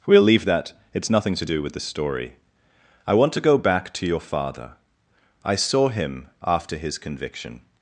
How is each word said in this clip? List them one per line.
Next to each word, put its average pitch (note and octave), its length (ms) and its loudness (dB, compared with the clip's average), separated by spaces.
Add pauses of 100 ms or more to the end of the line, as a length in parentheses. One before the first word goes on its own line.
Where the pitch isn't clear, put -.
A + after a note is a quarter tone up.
We'll G3+ 160 8
leave A2 220 6
that, E2+ 280 0 (220)
it's G#2 160 -4
nothing G#2+ 240 2
to D#2+ 120 -6
do D#2 160 -2
with D2 120 -6
the - 80 -8
story. C2 540 -6 (680)
I G2 100 2
want C#3 180 4
to - 80 -4
go D3+ 160 4
back F#2 380 0
to - 120 -6
your E2+ 140 0
father. C#2 520 -6 (720)
I G2+ 120 0
saw C3+ 340 0
him C#2 380 -6 (180)
after E2+ 320 -2
his D2+ 220 -8
conviction. B1+ 640 -12 (200)